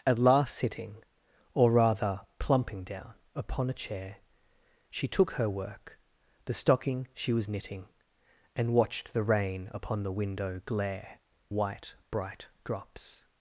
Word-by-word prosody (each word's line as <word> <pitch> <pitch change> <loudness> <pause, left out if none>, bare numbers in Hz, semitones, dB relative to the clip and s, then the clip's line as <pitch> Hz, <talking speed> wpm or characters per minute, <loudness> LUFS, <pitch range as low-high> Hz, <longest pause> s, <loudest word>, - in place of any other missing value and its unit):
At 130 -3 +5
last 130 +2 +6
sitting, 110 -2 -3 0.5
Or 120 -1 +7
rather 110 -4 +4 0.2
plumping 125 -8 +1
down 90 - -10 0.2
upon 130 -1 -3
a - - -1
chair, 95 -5 -7 0.7
She - - -3
took 190 -3 +4
her 115 -3 0
work, 95 -1 -8 0.5
the - - -2
stocking 130 0 +3
she 125 - -1
was 115 -3 0
knitting, 100 -2 -7 0.7
And 120 0 0
watched 120 -2 +2
the 115 - +1
rain 100 -3 +1
upon 110 -3 -4
the 95 -1 -4
window 95 -2 -4
glare 100 -4 -4 0.3
White, 105 -1 -3 0.2
bright - - -6 0.2
drops. - - -8
110 Hz, 135 wpm, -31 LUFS, 100-120 Hz, 0.7 s, Or